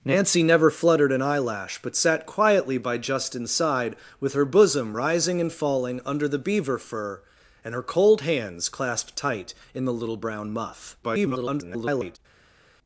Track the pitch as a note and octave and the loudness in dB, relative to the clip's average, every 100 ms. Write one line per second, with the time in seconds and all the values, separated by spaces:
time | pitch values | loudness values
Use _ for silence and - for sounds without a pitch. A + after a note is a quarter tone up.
0 | C3 F3+ G3 F3+ D#3+ E3 D#3 - E3 D#3+ | 2 2 4 2 4 6 4 4 2 4
1 | C#3+ C3 C#3 C#3+ B2 G#2 F#2 - B2 - | 4 2 0 0 -2 -6 -10 -10 -6 0
2 | E3 D#3+ - - G#3+ G3 C3 B2+ B2 A#2+ | 2 0 -4 2 4 4 2 -2 -2 -4
3 | A#2+ C3+ - B2+ A2+ - D#3+ C3 A#2+ - | -2 -4 -4 -8 -4 0 0 0 -2 -6
4 | - - C#3 C#3 C#3 E3+ G3+ C#3 A2+ G#2+ | -20 -6 -2 0 4 6 6 4 -4 -2
5 | C#3+ E3+ E3 F3 E3 - D3 C3+ B2 B2+ | 0 0 0 0 -2 -2 0 0 -2 -6
6 | - C#3+ D3 C#3+ E3+ G#3 C#3 A#2+ - A2+ | -4 -2 -2 -2 0 -2 0 -4 -4 -8
7 | G#2 G2 _ _ _ _ A2+ A#2+ B2 E3+ | -6 -8 _ _ _ _ -10 -8 -4 4
8 | G#3 G#3+ D3 D3 G#2 E2+ - - C3 A#2 | 6 6 2 -2 -4 -8 -8 -4 -4 -4
9 | - - C#3+ A2 F2+ - - C3 C3 A#2+ | -6 -6 -4 -4 -8 -18 -14 -6 -4 -4
10 | A#2 A2 A2+ G#2+ G#2+ A2 G#2 - - - | -6 -6 -6 -6 -6 -6 -8 -10 -20 -10
11 | A#2 A2+ F#3 B2+ B2 C#3+ F2 A2+ A#2+ C#3 | -4 0 0 -2 -2 -4 -6 -6 -4 -4
12 | F#2 - _ _ _ _ _ _ | -4 -12 _ _ _ _ _ _